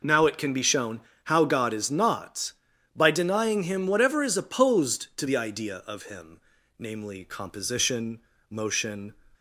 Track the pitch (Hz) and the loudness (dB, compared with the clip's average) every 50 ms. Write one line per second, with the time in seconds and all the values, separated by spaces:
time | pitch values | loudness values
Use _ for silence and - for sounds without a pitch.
0 | - 143 151 156 160 147 - - 151 139 131 131 123 - - 143 120 113 113 117 | 4 4 6 6 6 4 4 0 -4 -2 -2 0 0 2 2 2 0 -2 -6 -10
1 | _ _ _ _ _ - 156 165 156 139 147 135 123 117 110 107 101 107 143 170 | _ _ _ _ _ 2 4 4 6 4 4 2 2 0 0 -2 -4 -2 0 2
2 | 226 226 151 95 85 - _ - - - - _ _ _ _ _ _ _ _ - | 2 2 0 -2 -6 -12 _ -10 -10 -10 -10 _ _ _ _ _ _ _ _ 4
3 | 156 160 156 160 175 175 196 214 226 220 214 208 175 165 190 190 190 185 196 208 | 4 4 6 4 0 2 2 0 0 0 0 -2 -2 -2 -4 -2 0 0 2 4
4 | 240 262 311 302 285 254 170 185 - - - - 262 269 240 190 147 120 - - | 2 2 2 0 0 0 -2 -2 -4 -4 2 4 4 6 6 4 2 2 -2 -6
5 | - _ _ - 156 135 135 123 113 110 101 110 110 104 95 92 - 110 107 101 | -8 _ _ -8 -4 -2 -2 -2 -2 -4 -6 -6 -6 -6 -8 -10 -10 -12 -12 -12
6 | - - 104 90 82 80 82 82 _ _ _ _ _ _ _ - 120 110 110 107 | -12 -14 -14 -14 -16 -18 -20 _ _ _ _ _ _ _ _ -12 -10 -10 -8 -8
7 | 104 104 98 92 87 _ - - 101 90 - 104 95 - 123 117 - - 131 117 | -8 -10 -10 -12 -12 _ -10 -10 -10 -10 -10 -8 -6 -4 -2 0 0 0 0 -2
8 | 113 113 113 113 _ _ _ _ _ _ 107 110 107 104 - - - 110 104 101 | -4 -6 -8 -12 _ _ _ _ _ _ -8 -6 -4 -2 -2 -2 -4 -4 -8 -10
9 | 101 104 - _ _ _ _ _ | -12 -14 -16 _ _ _ _ _